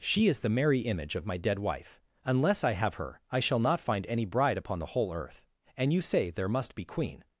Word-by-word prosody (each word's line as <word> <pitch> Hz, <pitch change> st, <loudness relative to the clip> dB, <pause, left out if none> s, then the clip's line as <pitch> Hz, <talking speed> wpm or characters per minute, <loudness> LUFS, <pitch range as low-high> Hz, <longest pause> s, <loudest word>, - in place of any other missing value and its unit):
She 215 Hz, +2 st, +4 dB
is 175 Hz, -, +3 dB
the 115 Hz, -, -1 dB
merry 130 Hz, +4 st, +4 dB
image 100 Hz, -11 st, -3 dB
of -, -, -5 dB
my 90 Hz, -, -3 dB
dead 100 Hz, +2 st, -1 dB
wife: 100 Hz, -, -5 dB, 0.2 s
unless 135 Hz, +11 st, +4 dB
I 125 Hz, -, +4 dB
have 100 Hz, -, -1 dB
her, -, -, -9 dB
I 130 Hz, -, 0 dB
shall 125 Hz, -1 st, +2 dB
not 160 Hz, +9 st, +3 dB
find 100 Hz, -3 st, -2 dB
any 115 Hz, -1 st, -1 dB
bride 95 Hz, -, +2 dB
upon -, -, -5 dB
the -, -, -6 dB
whole -, -, -1 dB
earth, -, -, -9 dB, 0.3 s
and 135 Hz, +4 st, +2 dB
you 185 Hz, -, +3 dB
say 90 Hz, -, +3 dB
there 95 Hz, +3 st, -3 dB
must 125 Hz, +1 st, -1 dB
be 105 Hz, -, -8 dB
queen. -, -, -6 dB
120 Hz, 245 wpm, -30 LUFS, 100-135 Hz, 0.3 s, She